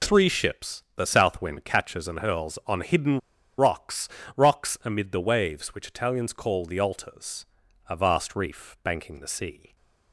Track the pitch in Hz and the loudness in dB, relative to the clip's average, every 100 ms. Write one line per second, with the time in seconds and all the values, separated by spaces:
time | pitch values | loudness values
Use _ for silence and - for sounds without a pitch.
0 | - 208 185 - - - - - _ - | 6 6 6 2 0 -2 -12 -14 _ -6
1 | - 117 92 - 85 73 - 107 - 90 | 2 6 6 4 -8 -8 0 0 0 -8
2 | 85 82 107 85 78 - - 95 80 170 | -8 -4 -2 -2 -4 -10 -4 -4 0 0
3 | 143 135 _ _ _ - 131 - - - | 2 0 _ _ _ 4 4 4 -8 -8
4 | - - - - 143 - - - 117 104 | -8 -12 -12 6 6 6 -6 -6 -4 -2
5 | 98 92 92 117 87 76 - - - - | -2 -2 2 2 0 -4 -12 -12 -14 -4
6 | 123 127 117 - 120 95 85 92 101 92 | -2 -2 -4 -4 -2 -2 -2 0 0 -2
7 | - - - - - _ _ _ - 87 | -14 -16 -14 -14 -16 _ _ _ -10 2
8 | 95 85 - - 87 - - - - 82 | 4 4 0 -4 -6 -8 -20 -8 -6 -6
9 | - 73 - - 90 - _ _ _ _ | -8 -14 -10 -8 -8 -10 _ _ _ _
10 | _ | _